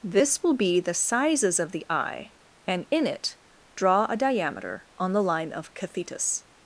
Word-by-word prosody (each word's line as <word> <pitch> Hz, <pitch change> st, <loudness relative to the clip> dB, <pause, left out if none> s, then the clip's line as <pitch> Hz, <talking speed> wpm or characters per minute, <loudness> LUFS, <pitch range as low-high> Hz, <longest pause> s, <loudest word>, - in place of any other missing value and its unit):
This 205 Hz, +8 st, +3 dB
will 350 Hz, -4 st, +3 dB
be 190 Hz, -8 st, +3 dB
the 175 Hz, -1 st, -3 dB
sizes 235 Hz, -, +3 dB
of 170 Hz, -1 st, -2 dB
the 165 Hz, -4 st, -8 dB
eye, -, -, -3 dB, 0.3 s
and 180 Hz, -2 st, -3 dB
in 300 Hz, 0 st, +2 dB
it 290 Hz, +2 st, -3 dB, 0.4 s
draw 190 Hz, +3 st, +4 dB
a 230 Hz, -, -1 dB
diameter 230 Hz, -, -2 dB
on 185 Hz, +1 st, -2 dB
the 210 Hz, 0 st, +3 dB
line 160 Hz, -4 st, -1 dB
of 160 Hz, -, -11 dB
"cathetus." 185 Hz, -1 st, -3 dB
190 Hz, 170 wpm, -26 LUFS, 175-265 Hz, 0.4 s, draw